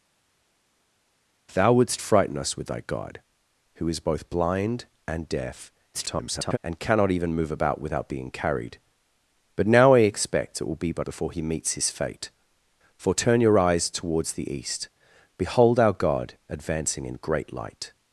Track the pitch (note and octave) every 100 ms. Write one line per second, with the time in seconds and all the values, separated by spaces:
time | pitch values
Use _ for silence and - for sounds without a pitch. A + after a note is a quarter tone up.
0 | _ _ _ _ _ _ _ _ _ _
1 | _ _ _ _ _ F#2+ G#2 B2 A#2+ -
2 | - G#2 F2+ C#2 C#2 - C#2 A#1+ - A#1
3 | G1+ - _ _ _ _ _ _ E2 D#2+
4 | - D#2 - F2 E2+ F#2+ G#2 A#2+ - _
5 | - D#2+ D#2 D2 B1+ - - _ _ -
6 | - E2 A#1+ - - - E2 E2 - A2
7 | G2 F2+ E2+ E2 D#2 D2+ D2+ C2+ D2+ D2+
8 | A1 C2+ B1+ - E2 C2+ A#1 - _ _
9 | _ _ _ _ _ - G2 A#2+ C3+ B2+
10 | G#2+ - - D2+ A#1 - - E2 E2+ D#2
11 | C#2+ - D#2+ E2 D#2+ D#2+ - D2+ - -
12 | C2+ - - _ _ _ _ _ _ _
13 | F#2+ F2+ B2 A#2+ A2+ G#2 F2+ F2 - -
14 | E2+ D#2+ D#2+ - - C#2 B1 - - _
15 | _ _ _ - F#2 - A#2 A#2+ A2 F#2
16 | E2+ C#2 A#1+ - - D2+ C#2+ D#2+ D2 -
17 | C2 B1+ - D#2 - B1+ G#1+ _ - _
18 | _